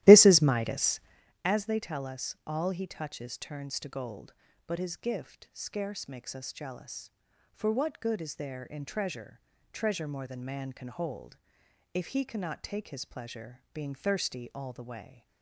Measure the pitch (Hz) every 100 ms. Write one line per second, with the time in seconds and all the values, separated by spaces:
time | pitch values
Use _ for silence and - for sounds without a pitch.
0 | - 208 202 170 147 117 117 117 - -
1 | - - _ _ 180 214 202 220 - 147
2 | 135 131 - - - 156 180 175 185 -
3 | 151 - 120 - - 143 143 - 135 135
4 | 123 101 - _ _ _ - 170 180 -
5 | 233 202 - - - - - 208 202 208
6 | - 127 - 131 - - 139 127 - -
7 | - _ _ _ _ - 214 220 302 -
8 | 226 214 156 - 143 127 127 147 143 214
9 | 190 120 104 - _ _ _ - 220 196
10 | 151 143 131 127 127 139 135 - 123 -
11 | 165 107 60 - _ _ _ _ _ 185
12 | - 269 262 214 180 - - 208 - 131
13 | - 135 120 113 113 123 _ 156 143 135
14 | 202 196 - 127 120 135 135 123 120 113
15 | 90 120 _ _